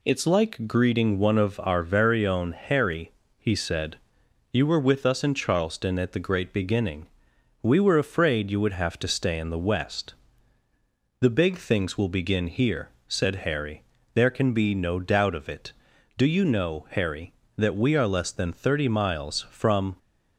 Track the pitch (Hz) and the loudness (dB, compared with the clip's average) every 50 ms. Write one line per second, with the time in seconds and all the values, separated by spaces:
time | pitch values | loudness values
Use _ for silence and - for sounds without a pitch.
0 | _ - 131 - - 160 175 202 226 220 - - 117 107 - 117 123 123 117 117 | _ -2 -2 0 0 2 2 2 2 0 -2 -10 -8 0 2 2 4 4 4 2
1 | 113 110 101 95 101 107 107 110 104 101 92 - 85 95 90 87 82 82 98 104 | 2 2 2 2 2 4 4 4 2 0 -2 -4 -2 0 0 0 0 2 2 2
2 | 110 113 117 113 104 98 92 90 87 87 82 - - - 143 139 120 92 80 82 | 4 4 2 2 2 0 0 0 -2 -4 -6 -10 -4 -2 0 0 0 0 -2 -6
3 | 82 - _ _ _ _ _ _ _ 120 104 - - - 90 80 78 78 80 - | -10 -14 _ _ _ _ _ _ _ -2 -2 -2 -2 -4 -4 -4 -4 -6 -10 -16
4 | _ _ _ _ _ _ _ _ _ _ - 123 139 151 170 160 131 131 139 135 | _ _ _ _ _ _ _ _ _ _ 0 0 2 2 2 2 4 2 2 2
5 | - 127 131 - - 143 139 - - - 95 87 82 82 - - - 95 92 90 | 2 0 0 2 -2 -2 -2 -2 -2 0 0 0 0 -4 -6 -4 -4 -2 -2 -2
6 | 92 90 - 98 87 - 95 90 92 90 - 104 95 92 113 120 117 92 73 76 | -4 -4 -6 -8 -2 -2 -2 -2 -2 -4 -4 -6 -2 0 0 0 0 -2 -6 -8
7 | 80 _ _ _ _ _ _ _ _ _ _ _ - 107 135 185 202 202 170 151 | -14 _ _ _ _ _ _ _ _ _ _ _ 0 2 4 4 4 4 4 4
8 | 139 - - - 170 160 123 110 104 98 101 101 104 104 92 90 90 82 - - | 2 0 0 2 2 4 2 0 0 0 0 0 0 0 0 -2 -4 -4 -2 -4
9 | - 92 - - - 92 82 80 80 82 82 82 85 101 107 85 71 - - - | -6 -4 -4 -2 -2 -2 -2 -2 -4 -4 -4 -2 0 0 0 -2 -2 -6 -10 -12
10 | - - - _ _ _ _ _ _ _ _ _ _ _ _ _ _ _ _ _ | -12 -14 -20 _ _ _ _ _ _ _ _ _ _ _ _ _ _ _ _ _
11 | _ _ _ _ 127 127 113 127 170 190 185 175 - - 117 104 95 87 - - | _ _ _ _ 2 2 4 4 2 2 0 -4 -2 0 0 0 2 -2 -2 -2
12 | 101 90 87 95 82 95 98 90 87 85 - - 127 113 85 - - - _ _ | -2 -2 -2 -4 -2 0 0 0 -2 -4 -2 0 0 0 0 -4 -8 -14 _ _
13 | _ _ - - - 98 95 92 - 90 76 73 73 76 76 - _ _ _ _ | _ _ -4 -2 -2 -2 -2 -4 -6 -4 -4 -4 -6 -8 -12 -14 _ _ _ _
14 | _ _ _ 113 120 127 - - 135 131 117 113 107 104 101 95 87 85 87 92 | _ _ _ 2 2 2 2 0 0 0 2 2 0 0 0 0 -2 -2 -2 -4
15 | 92 87 101 101 104 98 85 78 73 - 73 - _ - - _ _ _ _ _ | 0 0 2 2 2 0 -2 -4 -10 -10 -14 -12 _ -20 -20 _ _ _ _ _
16 | _ _ _ - 123 151 165 190 202 160 117 101 90 85 78 78 - - - - | _ _ _ 0 2 2 4 2 2 2 2 0 0 -2 -4 -8 -12 -6 -4 -2
17 | 90 82 73 76 85 - _ _ _ _ _ - 107 107 92 101 113 143 156 151 | -2 -2 -4 -8 -12 -16 _ _ _ _ _ 0 0 0 2 0 0 2 2 2
18 | 123 101 95 90 85 - - - 92 87 82 - - 127 143 147 147 123 110 107 | 0 0 0 -2 -2 -4 -4 -4 -4 -4 -4 -2 0 0 0 2 0 0 0 0
19 | 101 95 85 76 71 76 - - - - - - - 113 104 98 98 95 95 _ | 0 0 -2 -4 -6 -6 -8 -8 -10 -10 -10 -2 0 2 2 2 0 -4 -6 _
20 | _ _ _ _ _ _ _ | _ _ _ _ _ _ _